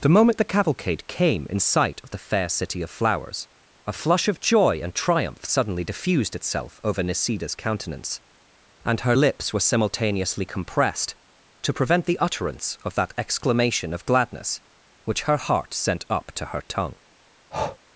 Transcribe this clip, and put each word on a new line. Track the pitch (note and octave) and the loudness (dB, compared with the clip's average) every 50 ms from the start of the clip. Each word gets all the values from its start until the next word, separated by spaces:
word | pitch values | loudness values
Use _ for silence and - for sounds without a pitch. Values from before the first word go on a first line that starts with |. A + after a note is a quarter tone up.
The | - C#3 | 6 6
moment | E3 G#3 A3+ A#3 A3+ - | 8 8 8 6 6 2
the | G3+ | 0
cavalcade | - - G3+ F#3+ E3 C#3 - - F#2+ E2 - - | 2 2 0 2 2 0 -2 -2 -4 -4 -4 -6
came | - - - F3+ E3 A2+ D#2+ C#2 | -14 -2 2 2 2 2 0 -2
in | - F#2+ G2 | -2 -2 -2
sight | - - - D#3+ C#3 F2+ C#2+ - - | 0 2 2 2 2 0 -2 -8 -12
of | - | -12
the | - | -12
fair | G2 - - G#2+ G2 F#2 E2+ | -12 -4 -2 0 0 0 -2
City | - - F#2 - - F2+ | -2 -4 -4 -4 -4 -6
of | E2 - | -6 -6
Flowers, | - - A2+ A2+ G2+ D#2 C2 - - - - _ _ _ _ _ _ _ _ | -4 0 0 0 0 0 -4 -8 -10 -12 -12 _ _ _ _ _ _ _ _
a | G#2+ G#2 | -8 -8
flush | - - D3+ E3+ F3 - | -2 2 2 2 2 2
of | G#3+ F3+ - | 0 -2 0
joy | - - A3+ A3 F#3 B2 F2 D2+ | 0 4 4 6 6 4 2 0
and | C#2+ F2+ - | -2 -4 -4
triumph | - - - E3+ E3 A2+ D#2 - - - | -2 0 2 2 2 0 -2 -6 -10 -6
suddenly | - - C#3 A#2 G#2+ F#2 F2+ F2 | -2 0 0 2 2 0 -2 -2
diffused | - G2 - - F3 F#3 D3 G#2 - - | -4 -6 -2 0 2 2 2 2 0 -4
itself | - - - - D2+ A#1+ A#1 - - - | -6 -4 -4 -4 -4 -4 -6 -14 -4 -2
over | G#2+ F#2 - | -2 0 2
Nisida's | F2+ F2+ F2 - - - A2+ F2+ E2+ D2+ - | 0 0 0 0 0 -2 -2 -2 -4 -6 -8
countenance; | - - A2+ A2 G2+ - F2+ D2 B1+ - - - - _ _ _ _ _ _ _ _ _ _ _ _ - | -4 -4 -4 -2 -2 -4 -8 -8 -8 -8 -8 -8 -10 _ _ _ _ _ _ _ _ _ _ _ _ 0
and | A#2+ A#2 G#2+ | 0 0 2
her | - B2+ A#2+ | 2 2 4
lips | B2 D3 C3+ - - - - - | 4 4 4 2 -2 -6 -2 -2
were | G2+ - - | 0 2 2
simultaneously | - A#2 A2 G2+ - - A#2 G#2+ G2+ F#2+ F#2+ - - G#2 F#2+ | 2 2 2 0 0 0 0 0 0 0 -2 -2 -2 -4 -6
compressed | - - F#2+ F2 - - D3 C3+ G#2+ - - - - - _ _ _ _ _ _ _ _ _ | -4 -4 -6 -6 -2 0 2 2 2 0 -4 -6 -6 -8 _ _ _ _ _ _ _ _ _
to | - - | -4 -2
prevent | B2 - C3+ B2 E3+ F3+ - | 0 0 2 2 2 2 2
the | - F3 | 0 0
utterance | - - F3 - - F#2 D#2 C2 - - - - - - | 0 0 -2 0 -2 -4 -4 -4 -4 -8 -8 -8 -6 -8
of | G2+ - | -4 0
that | - F#2+ - - | 0 -2 0 -2
exclamation | - A2 - - - - C3+ A#2 A#2+ A#2+ B2 A2+ - - E2 E2 | -6 -4 -4 -4 0 2 2 4 4 4 2 0 -2 -4 -4 -6
of | F2 - | -4 0
gladness | - B2 B2+ A#2+ - - - - - - - _ _ _ _ _ _ _ _ _ | 2 2 2 2 0 -4 -10 -8 -8 -8 -8 _ _ _ _ _ _ _ _ _
which | A2+ G#2+ - | -4 -4 -2
her | - - D3+ | 0 0 0
heart | C#3 - - C3 F2 - - | 0 2 0 0 0 0 -4
sent | - - - - F#2 E2+ - _ | -8 -4 0 0 -2 -2 -2 _
up | G#2+ E2+ - - - | -4 -4 -4 -6 -8
to | - - | -8 -8
her | - - C#2+ - | -6 -6 -8 -6
tongue. | _ - - F#2 D2 - _ _ _ _ _ _ _ _ _ _ _ - - - - - _ _ _ _ | _ -4 -4 -2 -4 -6 _ _ _ _ _ _ _ _ _ _ _ -6 -4 -4 -4 -6 _ _ _ _